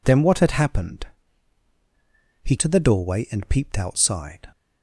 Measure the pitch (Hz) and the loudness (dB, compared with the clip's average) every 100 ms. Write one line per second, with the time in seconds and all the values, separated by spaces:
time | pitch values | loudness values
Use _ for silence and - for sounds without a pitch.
0 | - 131 160 185 165 - 151 - 85 - | 4 4 4 2 2 2 0 -2 -6 -12
1 | - _ _ _ _ _ _ _ _ _ | -16 _ _ _ _ _ _ _ _ _
2 | _ _ _ _ - 135 160 190 147 98 | _ _ _ _ -2 0 2 2 4 2
3 | 90 95 120 107 - 131 143 107 90 - | 0 -6 -6 -8 -2 -2 -2 -6 -6 -2
4 | - 90 73 - - _ _ _ | -4 -4 -10 -18 -20 _ _ _